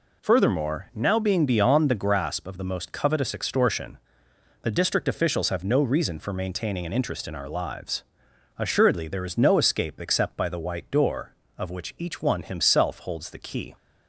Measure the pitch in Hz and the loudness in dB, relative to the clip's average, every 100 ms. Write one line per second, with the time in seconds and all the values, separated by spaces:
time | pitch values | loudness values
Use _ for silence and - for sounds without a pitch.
0 | _ _ - 247 180 87 76 78 - 104 | _ _ 4 6 6 2 0 -4 -6 -2
1 | 139 220 214 185 139 113 107 147 151 110 | 0 2 2 2 4 4 6 4 4 2
2 | 98 101 78 - 92 92 92 90 - - | 2 2 0 -6 -8 -6 -4 -4 -6 -2
3 | 143 151 131 95 - 131 123 - 60 - | 0 0 -2 -4 -4 2 2 0 -8 -14
4 | _ _ _ _ _ _ 120 107 180 190 | _ _ _ _ _ _ -2 0 0 0
5 | - - 165 107 87 92 95 131 127 147 | -2 0 0 2 -2 -2 2 2 2 2
6 | 120 80 - 92 95 87 110 95 85 107 | 0 -4 -4 -4 -4 -4 -2 -2 -2 -2
7 | 127 80 80 73 69 82 82 - - - | -2 -6 -6 -8 -6 -4 -4 -8 -8 -8
8 | _ _ _ _ _ - 107 - 214 92 | _ _ _ _ _ -6 -2 4 4 4
9 | 80 95 90 117 131 190 117 - 82 - | -4 -4 -4 2 4 4 2 0 -4 -6
10 | 85 - 104 - 90 85 82 87 - 143 | -4 -2 -2 -2 -4 -2 -4 -6 -2 0
11 | 120 65 - _ _ - 90 90 - - | 2 -2 -10 _ _ -10 -6 -6 -8 -8
12 | 170 - 151 90 - 90 - 156 90 - | -8 -2 -2 -2 -4 -2 2 4 2 -2
13 | - 82 - - - 123 67 - _ _ | -8 -8 -8 -14 -8 -8 -8 -14 _ _